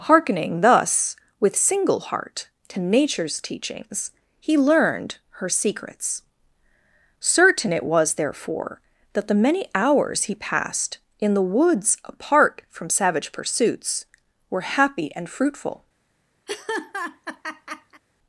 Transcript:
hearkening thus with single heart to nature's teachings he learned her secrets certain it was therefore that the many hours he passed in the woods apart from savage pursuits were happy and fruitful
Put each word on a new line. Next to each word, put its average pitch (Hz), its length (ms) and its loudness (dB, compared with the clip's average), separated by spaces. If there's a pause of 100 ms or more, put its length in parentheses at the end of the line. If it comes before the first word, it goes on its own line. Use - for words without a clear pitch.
hearkening 240 560 2
thus - 540 4 (240)
with 196 160 2
single - 440 0
heart - 480 -8 (220)
to - 100 -6
nature's 190 600 0
teachings - 680 -10 (300)
he 311 180 0
learned 269 600 2 (160)
her 185 160 -8
secrets - 760 -4 (960)
certain 359 520 4
it 165 120 0
was 156 320 2
therefore - 680 -6 (320)
that 208 140 -2
the 208 80 2
many 285 400 2
hours 233 480 2
he 208 100 -4
passed - 640 -4 (220)
in 208 160 2
the 196 80 2
woods 220 640 2
apart - 680 0
from - 180 -12
savage 175 420 0
pursuits - 760 -2 (440)
were 185 120 -4
happy 277 540 -2
and 175 140 -10
fruitful - 540 -4 (2500)